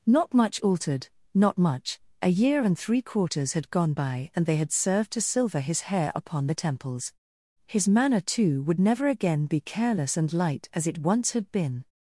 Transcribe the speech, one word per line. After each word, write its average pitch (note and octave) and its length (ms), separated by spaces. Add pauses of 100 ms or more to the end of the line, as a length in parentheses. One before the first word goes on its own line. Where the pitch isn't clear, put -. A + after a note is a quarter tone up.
Not D4 280
much A#3 280
altered; E3 480 (240)
not G3 240
much. D#3 420 (240)
A F#3 60
year B3+ 340
and F#3 140
three A#3+ 240
quarters D#3+ 520
had D#3+ 160
gone E3+ 240
by C3+ 440
and E3+ 100
they D#3 120
had D#3 140
served G3+ 400
to A3+ 100
silver A3+ 380
his C#3+ 220
hair F3+ 340
upon C#3 320
the - 80
temples. B2+ 600 (520)
His G3+ 240
manner, A#3 320
too, D3+ 420
would E3+ 180
never A#3 300
again E3 380
be D3+ 140
careless G3+ 560
and D#3+ 160
light E3+ 420
as D#3+ 120
it E3 120
once G3 340
had A3 180
been. C3+ 340 (180)